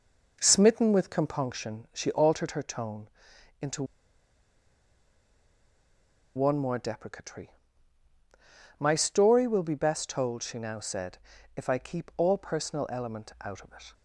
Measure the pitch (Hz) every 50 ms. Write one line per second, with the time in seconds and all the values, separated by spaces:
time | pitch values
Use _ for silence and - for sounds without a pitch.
0 | _ _ _ _ _ _ _ _ - - - - 196 226 226 - 233 220 208 190
1 | 175 - - - 156 - - 147 139 123 120 - - 113 107 110 - _ _ -
2 | - 147 - - 151 156 160 - 170 151 - 151 131 - - - 117 110 107 107
3 | 107 - _ _ - - - - - _ _ _ - 139 - - 135 - _ _
4 | _ _ _ _ _ _ _ _ _ _ _ _ _ _ _ _ _ _ _ _
5 | _ _ _ _ _ _ _ _ _ _ _ _ _ _ _ _ _ _ _ _
6 | _ _ _ _ _ _ _ 131 135 143 147 147 139 127 123 117 - 117 110 -
7 | - 104 - - _ - - 107 87 - _ _ _ _ _ _ _ _ _ _
8 | _ _ _ _ _ _ - _ _ - - - - - - _ 143 147 160 151
9 | - - _ - 202 214 240 247 254 240 220 196 170 165 156 139 160 151 156 -
10 | - - - 139 131 123 117 117 - - - 120 113 110 110 107 - - - 98
11 | 92 92 - - - - - - - - - - - - 131 127 - - - 170
12 | - - - - 170 180 - 143 - - 170 156 - - - 147 139 - 135 127
13 | 123 117 110 107 104 - - - - 104 95 - - - - - - - - _